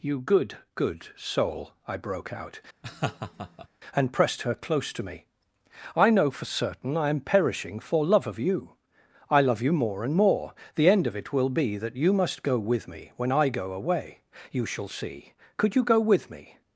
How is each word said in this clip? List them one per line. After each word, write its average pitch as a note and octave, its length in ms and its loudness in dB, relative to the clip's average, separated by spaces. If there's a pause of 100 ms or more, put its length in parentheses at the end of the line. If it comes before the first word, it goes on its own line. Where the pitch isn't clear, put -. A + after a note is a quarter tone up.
"You C#3+ 160 -2
good, C3+ 380 2 (160)
good F2+ 420 -4
soul," D#2 580 -2 (140)
I G2+ 80 -6
broke F#2 380 -8
out, - 260 -12 (1300)
and C3+ 200 0
pressed - 300 0
her A#2+ 100 0
close - 400 -4
to A2+ 100 -8
me. E2 220 -12 (680)
"I G3 160 6
know F3+ 200 4
for - 160 -8
certain B2 500 -4
I D3+ 140 0
am D3+ 100 0
perishing B2 600 0
for D#3 260 0
love F3+ 200 4
of G#2+ 140 -6
you; E3 360 -4 (540)
I C#3+ 120 6
love A#2+ 200 2
you C#3+ 120 2
more A2 320 0
and C#3+ 80 -2
more; D#3+ 400 2 (220)
the D#3 120 6
end F#3+ 180 4
of G#2+ 80 -2
it G2+ 200 -8
will C3+ 160 2
be B2+ 260 0
that A#2 220 -8
you E3+ 160 2
must F#3+ 280 0
go C3 160 2
with A2 300 -2
me E2 300 -16
when B2 120 0
I C#3+ 200 2
go F#2+ 240 -4
away. B2+ 460 -4 (320)
You B2 120 -2
shall G2+ 240 -6
see. - 460 -10 (240)
Could G#3 180 2
you B3+ 80 4
go A3+ 160 4
with G#3+ 300 2
me?" D2 260 -16 (200)